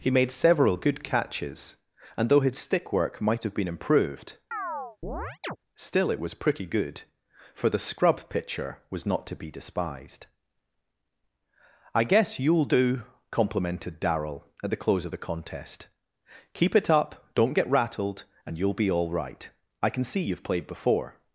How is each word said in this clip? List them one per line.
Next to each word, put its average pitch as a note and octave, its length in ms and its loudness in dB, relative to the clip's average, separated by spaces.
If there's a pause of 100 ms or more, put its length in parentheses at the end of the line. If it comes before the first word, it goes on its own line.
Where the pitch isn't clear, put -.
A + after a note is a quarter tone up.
He - 80 0
made B2+ 220 4
several D3 460 4
good - 260 -2
catches, - 720 -2 (400)
and A#2 100 2
though C#3+ 120 6
his C3 180 2
stick - 340 0
work F2+ 300 -2
might G#2+ 220 0
have G#2 100 -4
been G2 140 -2
improved, F2 720 -2 (1400)
still - 360 0
it E2 100 -2
was E2 140 -4
pretty C#3 320 -2
good, E2 380 -4 (500)
for - 160 0
the G#2 80 0
scrub - 500 2
pitcher - 640 -6
was F#2 160 -6
not F#2+ 220 -2
to - 80 -6
be D#2 140 -10
despised. D2 760 -6 (1700)
"I A2+ 100 2
guess F#3+ 340 4
you'll D3+ 280 4
do," B2+ 380 2 (260)
complimented F2+ 680 -2
Darrell, D2+ 480 -2 (160)
at G2 100 -4
the - 120 -4
close F#2+ 220 2
of D#2+ 80 -6
the E2 120 -10
contest. - 680 -8 (680)
"Keep - 200 2
it G#3+ 140 4
up, - 460 2
don't A#2+ 180 4
get F3+ 160 0
rattled, A2+ 560 0 (220)
and D#2+ 120 -8
you'll G2 140 2
be G2 180 0
all E2+ 200 0
right. D2 400 -6 (320)
I G#2+ 80 2
can B2 140 -4
see F#3+ 200 2
you've F#2+ 220 -4
played F2 200 -2
before." F2 540 -2 (160)